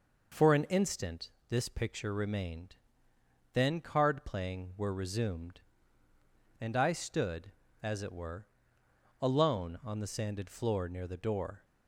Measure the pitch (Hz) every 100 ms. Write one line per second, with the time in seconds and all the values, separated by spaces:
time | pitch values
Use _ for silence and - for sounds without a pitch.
0 | _ _ _ - 156 147 151 185 196 -
1 | 90 82 - _ _ 117 - - 113 -
2 | 107 101 104 104 90 82 90 - _ _
3 | _ _ _ _ _ 123 131 165 - 151
4 | 147 139 - 101 92 92 92 92 101 95
5 | 92 104 113 85 85 - _ _ _ _
6 | _ _ _ _ _ _ 113 120 147 165
7 | - 170 104 85 98 - _ _ 107 104
8 | 101 87 85 87 - _ _ _ _ _
9 | _ _ 131 135 160 107 85 85 - 107
10 | 101 - 107 101 92 - 117 104 87 90
11 | 90 90 113 101 85 98 _ _